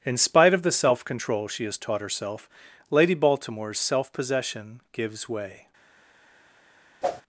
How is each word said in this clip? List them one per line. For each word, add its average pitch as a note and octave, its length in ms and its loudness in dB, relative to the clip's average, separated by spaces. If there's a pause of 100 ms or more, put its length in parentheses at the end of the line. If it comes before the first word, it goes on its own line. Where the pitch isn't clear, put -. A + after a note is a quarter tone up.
In B2 120 -2
spite F3 360 6
of F3+ 100 -2
the E3+ 80 2
self - 340 2
control A2 420 -4
she - 180 -6
has G#2 120 -6
taught G#2 240 -4
herself, G#2 480 -8 (400)
Lady E3 240 4
Baltimore's B2 680 0
self C3 320 -2
possession B2 680 -6 (100)
gives A2 380 -6
way. G#2 380 -8 (1600)